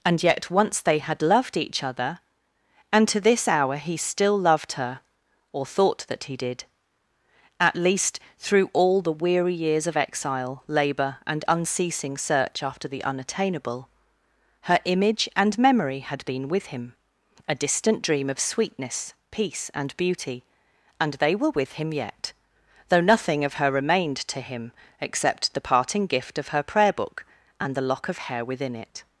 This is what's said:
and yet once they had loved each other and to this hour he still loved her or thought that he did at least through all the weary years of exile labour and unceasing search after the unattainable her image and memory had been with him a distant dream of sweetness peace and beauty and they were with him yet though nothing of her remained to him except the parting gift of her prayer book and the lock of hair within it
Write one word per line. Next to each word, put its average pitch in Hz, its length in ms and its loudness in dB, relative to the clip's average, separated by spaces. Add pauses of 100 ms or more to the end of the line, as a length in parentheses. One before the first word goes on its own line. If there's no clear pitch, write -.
and 170 200 2
yet - 260 2
once 202 320 2
they 156 180 2
had 151 220 -4
loved 196 360 2
each - 260 -4
other 131 360 -6 (720)
and 214 160 6
to 214 120 0
this 220 280 4
hour 147 300 2
he 156 200 -6
still 202 400 0
loved 170 360 2
her 127 280 -6 (500)
or 139 140 -4
thought - 420 2
that - 180 -10
he 135 100 -8
did 123 300 -8 (920)
at 175 160 4
least 180 440 2 (200)
through 196 340 2
all 185 300 4
the 170 80 0
weary 175 420 0
years 156 320 0
of 165 100 -4
exile 135 720 -4
labour 143 520 0 (100)
and 156 200 -4
unceasing 165 680 -2
search - 460 0
after 139 240 -8
the 135 160 -8
unattainable 135 840 -4 (760)
her 175 240 4
image 190 500 2
and 202 240 2
memory 208 400 4
had 139 260 -8
been 131 220 -4
with 185 200 -2
him 120 280 -10 (520)
a 151 80 -2
distant 214 460 0
dream 139 280 0
of 135 100 -4
sweetness - 720 -4 (160)
peace - 460 -6
and 143 220 -6
beauty 175 460 -4 (560)
and 151 160 0
they 156 200 4
were 285 160 0
with 135 220 -2
him 156 200 -4
yet - 400 -6 (560)
though 175 120 6
nothing 175 440 4
of 139 100 -4
her 139 160 2
remained 143 460 2
to - 240 -8
him 120 300 -10 (280)
except - 540 -2
the 139 80 -4
parting 139 460 2
gift - 320 -4
of 147 100 -8
her 147 140 0
prayer 208 300 4
book - 320 -6 (340)
and 139 160 -4
the 135 60 -2
lock 131 280 -2
of 180 80 -6
hair 120 260 -6
within 127 320 -6
it - 280 -16 (160)